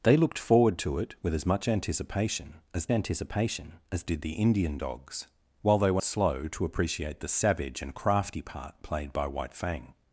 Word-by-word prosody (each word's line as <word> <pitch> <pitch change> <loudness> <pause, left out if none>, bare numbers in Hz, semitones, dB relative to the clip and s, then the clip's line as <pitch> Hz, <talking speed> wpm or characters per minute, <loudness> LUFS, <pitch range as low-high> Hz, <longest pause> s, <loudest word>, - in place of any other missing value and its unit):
They 150 - +9
looked 165 -1 +3
forward 115 -6 +6
to - - -1
it - - -4
with 85 -2 -1
as 75 - -3
much 95 +2 +1
anticipation 100 -7 -1
as 85 -2 -3
anticipation 100 -5 -1
as 90 -2 -3
did 85 -4 -3
the 80 0 -5
Indian 95 -6 +2
dogs, 65 -1 -7 0.3
while 105 0 +6
they 100 -2 +5
were 95 +1 +3
slow 65 +4 +1
to - - -3
appreciate 80 -3 -2
the - - -8
savage 65 -2 +1
and - - -8
crafty 100 -1 0
part - - -12
played 75 -2 -5
by 70 - -1
White 70 0 -6
Fang. - - -6
90 Hz, 185 wpm, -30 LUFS, 75-105 Hz, 0.3 s, They